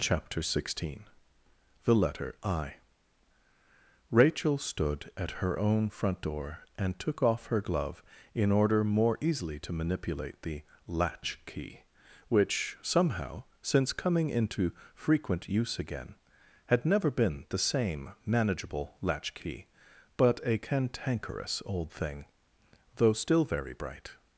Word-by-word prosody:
CHAPTER - - 0
sixteen 75 -5 -2 0.8
THE 120 - +6
LETTER 105 -5 +1
I 85 -8 -3 1.3
Rachel 145 +4 +6
stood 75 - -3
at - - -6
her 90 -1 0
own 105 +1 +2
front 95 -3 -2
door 75 0 -6
and 95 -2 -2
took 150 +10 -4
off 115 -2 +3
her 110 -3 +1
glove - - -3 0.3
in 100 -2 +3
order 105 +1 +5
more 110 +2 +3
easily 130 - -1
to 85 - -7
manipulate 85 +3 -4
the 75 -2 -7 0.2
latch 85 0 -2
key, - - -11 0.5
which - - +2
somehow, - - +1 0.2
since 135 -1 +3
coming 170 -4 +1
into 105 -6 0 0.2
frequent 145 - +1
use 115 +4 0
again, - - -8 0.5
had 120 0 +3
never 170 -2 +4
been 95 - 0
the - - -2
same 70 -3 0
manageable 100 -10 -1
latch - - -2
key, - - -9 0.5
but 125 -2 +6
a 115 -2 +2
cantankerous 125 0 -2
old 85 -4 -4
thing, 70 -2 -6 0.7
though 115 -2 +6
still 110 +10 +4
very - - -4
bright. - - -10
105 Hz, 125 wpm, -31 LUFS, 85-120 Hz, 1.3 s, THE